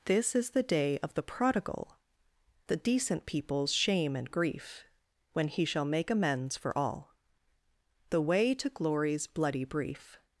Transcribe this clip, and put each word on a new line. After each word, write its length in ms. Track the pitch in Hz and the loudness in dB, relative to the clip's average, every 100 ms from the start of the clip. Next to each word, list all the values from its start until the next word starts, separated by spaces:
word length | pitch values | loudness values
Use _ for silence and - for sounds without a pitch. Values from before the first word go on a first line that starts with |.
This 300 | - 196 233 | 2 2 4
is 160 | 247 240 | 0 0
the 120 | 262 | -2
day 340 | 254 160 143 143 | 2 2 2 0
of 140 | - | -2
the 80 | - | -4
prodigal, 760 | - - 254 226 - - - - _ _ _ _ _ _ - | -6 0 2 2 -2 -8 -10 -14 _ _ _ _ _ _ -4
The 80 | |
decent 520 | 160 233 247 - 165 - | -2 2 0 0 -4 -2
people's 440 | 151 - 143 143 | -6 -2 -2 0
shame 440 | - - 190 151 | 0 2 2 2
and 160 | 135 123 | -2 -4
grief, 540 | 170 165 - - - - _ _ _ _ | 0 0 -2 -12 -18 -20 _ _ _ _
When 140 | - 151 | -2 -2
he 160 | - | 0
shall 220 | 160 160 | -2 0
make 240 | 143 156 170 | 0 0 0
amends 480 | 220 165 131 131 - | 2 2 0 -4 -4
for 180 | 135 | -4
all. 380 | - 135 - - _ _ _ _ _ _ _ _ _ _ | 0 -2 -4 -12 _ _ _ _ _ _ _ _ _ _
The 120 | 170 | 0
way 340 | 151 185 240 | 2 4 4
to 140 | 262 277 | 2 -2
Glory's 580 | - 160 151 151 151 - | -2 0 2 2 0 -4
bloody 360 | 151 151 131 | -2 0 0
brief. 540 | 131 151 139 139 - - _ _ | -4 -4 -4 -8 -14 -20 _ _